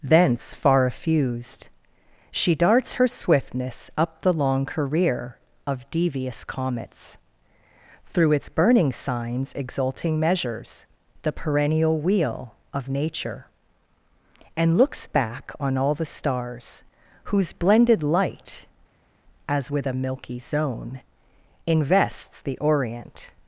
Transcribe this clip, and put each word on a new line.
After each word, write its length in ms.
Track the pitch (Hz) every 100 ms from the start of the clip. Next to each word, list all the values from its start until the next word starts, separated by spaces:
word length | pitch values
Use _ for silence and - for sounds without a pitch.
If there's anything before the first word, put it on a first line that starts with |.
Thence, 520 | 131 160 170 120 -
far 320 | - 143 135 127
effused, 800 | - - 160 131 120 120 - - _ _ _ _ _ _
She 240 | - -
darts 380 | 160 170 240 -
her 140 | - 254
swiftness 840 | - - 143 - 127 127 - -
up 260 | - 165 _
the 120 | 185
long 320 | 165 135 135
career 720 | 135 - 139 156 180 123 120 - _ _ -
Of 220 | 131 -
devious 520 | 160 175 135 127 -
comets; 760 | - - 131 120 107 - - - _ _ _ _ _ _ - - -
through 200 | - 160
its 180 | 147 -
burning 420 | - 190 247 147
signs 600 | - - 120 117 123 135
Exulting 680 | - 127 - 131 - 165 156
measures 680 | 156 185 123 107 - - _ _ _ -
the 100 | 156
perennial 680 | - 160 147 147 160 160 160
wheel 560 | 156 208 131 - 113 _ _
Of 160 | 143 131
Nature, 560 | 139 156 - 117 107 - _ _ _ _ _ _ _ _ _ - -
and 180 | 165
looks 300 | 170 277 -
back 460 | - 143 113 127 - -
on 180 | 139 131
all 160 | 139
the 120 | 151
stars, 760 | 160 - 147 127 123 117 - - - _ _ _
Whose 280 | - 202 185
blended 480 | - 175 220 233 208
light, 640 | 147 170 156 - - - - _ _ _ _ _ _ _ -
as 240 | 143 139
with 160 | 143
a 80 | 135
milky 460 | 127 131 127 - 123
zone, 640 | - 147 151 120 117 127 _ _ _ _ _ _ -
Invests 720 | 160 139 190 104 - - -
the 180 | 139 131
orient. 680 | 151 147 120 120 - - - _